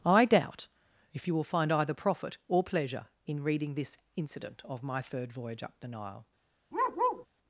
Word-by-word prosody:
I 205 +7 +10
doubt 230 -3 +4 0.5
if - - -9
you 170 - +2
will 155 - +2
find 160 -1 +2
either 155 -1 +4
profit 190 +3 -1
or 180 0 +5
pleasure 145 -9 -2 0.2
in 145 -2 -4
reading 150 -1 0
this 145 -2 -5 0.2
incident 155 -6 -7
of 130 -2 -8
my 130 -1 -3
third 125 -2 -6
voyage 115 -2 -8
up - - -9
the 125 - -11
Nile. 105 -2 -10
150 Hz, 170 wpm, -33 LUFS, 130-165 Hz, 0.5 s, I